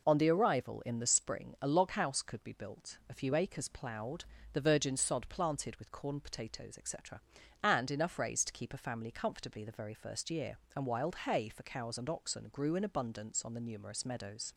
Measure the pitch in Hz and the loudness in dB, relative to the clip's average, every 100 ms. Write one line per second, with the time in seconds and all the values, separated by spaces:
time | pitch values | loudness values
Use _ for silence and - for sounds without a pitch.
0 | - 151 156 170 226 139 117 110 - 117 | 6 8 8 8 6 4 0 -6 -4 -2
1 | 120 - - 117 120 - 139 165 185 214 | 4 4 2 -4 -6 -4 4 4 4 2
2 | 156 - - 117 - 110 101 107 - - | 0 -2 -4 -8 -8 -10 -10 -10 -14 -16
3 | - 131 135 151 190 - - - 127 110 | -14 -4 2 2 2 -2 -8 -6 -6 -4
4 | 113 170 - - - 151 147 147 143 131 | -6 -6 -10 -16 -4 2 6 6 4 2
5 | - 131 - - 170 143 - - 107 - | 2 0 -2 0 2 2 -4 -8 -12 -6
6 | 143 143 - - 113 - 120 - - - | -4 -4 -6 -8 -8 -8 -12 -10 -10 -10
7 | - - _ - - - 214 147 127 143 | -10 -16 _ -20 -20 0 4 6 4 2
8 | 170 - 117 117 - - 120 139 - 117 | 2 2 0 0 -2 -4 -6 -4 -4 -4
9 | 113 - 220 196 - 110 107 110 107 107 | -4 -2 -2 -2 -10 -8 -8 -6 -8 -8
10 | 110 107 - 165 110 107 _ 143 131 117 | -6 -6 -2 -2 -2 -6 _ -4 0 0
11 | 151 - 277 180 107 - - 135 117 117 | 0 -2 0 0 0 -10 -8 -6 -4 -4
12 | 127 165 - - 110 135 147 175 202 147 | -4 -4 -4 -6 -6 -2 0 2 0 -2
13 | 120 110 107 - 117 117 117 107 101 104 | -2 -6 -4 -4 -4 -4 -4 -6 -8 -6
14 | 127 120 101 110 - | -4 -4 -6 -8 -10